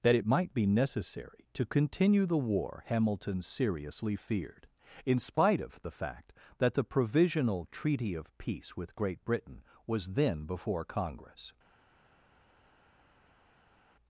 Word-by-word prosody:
That 120 0 +8
it 115 -3 +3
might 180 +8 +3
be 115 -6 +2
necessary 105 -1 0
to - - -1
continue 190 +7 +4
the 170 -3 +2
war 110 -8 -1
Hamilton 105 -4 0
seriously 100 - -3
feared, 100 -2 -5 0.4
in 130 -1 +4
spite - - +4
of - - -10
the - - -8
fact - - -8 0.3
that 125 -2 +3
the 140 -5 +1
provisional 130 - +3
treaty 125 -10 -2
of 80 -2 -10
peace - - -7
with 85 -2 -8
Great 100 -6 -3
Britain 120 0 -3 0.2
was 100 -5 -3
then 85 - +2
before 90 0 -3
Congress. - - -7
115 Hz, 130 wpm, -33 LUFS, 95-135 Hz, 0.4 s, That